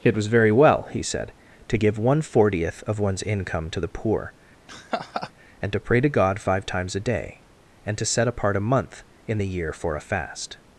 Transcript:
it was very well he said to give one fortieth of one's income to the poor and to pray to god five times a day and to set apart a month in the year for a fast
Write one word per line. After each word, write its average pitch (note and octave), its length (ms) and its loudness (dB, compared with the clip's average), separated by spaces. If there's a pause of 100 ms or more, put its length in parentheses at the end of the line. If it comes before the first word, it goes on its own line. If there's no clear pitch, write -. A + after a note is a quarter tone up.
it A2+ 120 4
was G#2+ 120 -2
very A2 240 4
well C3 400 6
he - 120 -6
said - 300 -6 (340)
to A#2+ 100 0
give G#2 220 2
one C3+ 240 2
fortieth G2+ 640 2
of G#2+ 160 -4
one's G2 220 0
income F2+ 500 -4
to - 80 -4
the E2 80 -2
poor - 460 -2 (1300)
and G#2 120 -4
to G2+ 80 -2
pray A#2+ 200 2
to D3 80 2
god G2 320 2
five G2 260 -2
times F#2 300 -6
a G2 40 -2
day G2+ 440 -6 (420)
and G#2 120 -4
to A2 80 -4
set A#2+ 220 0
apart G2+ 280 -2
a G2+ 100 -2
month A#2 380 -2 (220)
in G#2+ 120 -2
the G2+ 120 -2
year E2+ 240 -4
for D#2+ 240 -4
a D2 40 -6
fast - 600 -8 (180)